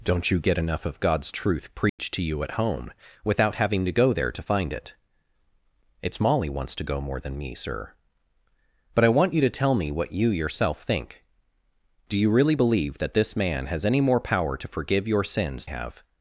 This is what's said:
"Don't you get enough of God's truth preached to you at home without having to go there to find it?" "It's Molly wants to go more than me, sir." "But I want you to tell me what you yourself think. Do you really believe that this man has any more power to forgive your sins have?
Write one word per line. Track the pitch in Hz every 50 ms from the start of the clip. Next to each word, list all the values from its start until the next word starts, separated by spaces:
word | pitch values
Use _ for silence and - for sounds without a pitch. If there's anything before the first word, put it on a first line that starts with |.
| -
"Don't | - 92 90 - -
you | 98 87
get | 78 95 87
enough | 85 82 82 80 78 -
of | 82 76 -
God's | - 87 80 76 - -
truth | - - - 104 87 71 - - _
preached | - - 104 _ - - - -
to | - 90
you | 78 78 73 71
at | -
home | - - 110 113 80 64 60 - - _ - - - _ -
without | 107 104 - 110 107 -
having | - 110 101 107 95 92
to | 90
go | 85 117 123 135 107
there | - 67 62
to | - -
find | - - 104 98 92 69 67
it?" | 57 - - - _ _ _ _ _ _ _ _ _ _ _ _ _ _ _ _ _ _ _ _ _
"It's | - - - -
Molly | 107 117 147 139 90 73
wants | 69 69 67 - -
to | - 76
go | 71 71 69
more | 69 69 67 65
than | - 69 67
me, | 71 71 64 62
sir." | - - - 60 53 52 - _ _ _ _ _ _ _ _ _ _ _ _ _ _ _ _ _ _ _ _ _
"But | 117 113
I | 113
want | 117 135 175 185 143
you | 160
to | 139 123
tell | - - 139 135 135
me | 104 85 73
what | 73 80 82 -
you | - 90 113 117
yourself | 104 82 78 76 - - 113 85 76 - -
think. | - 113 78 62 - - - _ _ _ _ _ _ _ _ _ _ _ _ _ _ _ _ _ _
Do | 104
you | 101 104 107
really | 107 123 143 156 156
believe | 135 127 117 117 98 73 71 69 -
that | 76 73 -
this | 107 110 - -
man | 110 101 90 78 65 65
has | 67 87 78 82
any | 104 123 139
more | 139 135 127 120
power | - - 117 95 85 71 67
to | - - -
forgive | - 98 92 - 98 98 98
your | 113 107 101 98
sins | - - 110 95 76 67 62 -
have? | - 71 62 60 60 - - _ _ _ _